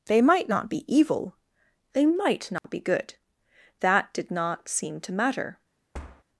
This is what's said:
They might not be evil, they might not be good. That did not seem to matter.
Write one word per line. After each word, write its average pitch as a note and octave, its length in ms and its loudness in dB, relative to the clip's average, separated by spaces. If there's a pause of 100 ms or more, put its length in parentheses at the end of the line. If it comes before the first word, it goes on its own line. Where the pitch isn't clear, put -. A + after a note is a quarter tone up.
They A3 120 4
might E4 300 4
not G#3+ 200 -2
be - 140 -6 (100)
evil, C#4+ 420 2 (580)
they C#4+ 140 4
might E4 440 0
not - 200 -8
be E3+ 80 -6
good. - 360 -2 (680)
That F#3 320 2
did - 180 -8
not E3+ 360 -4
seem D#3 340 -6
to - 100 -12
matter. A3 480 -4 (800)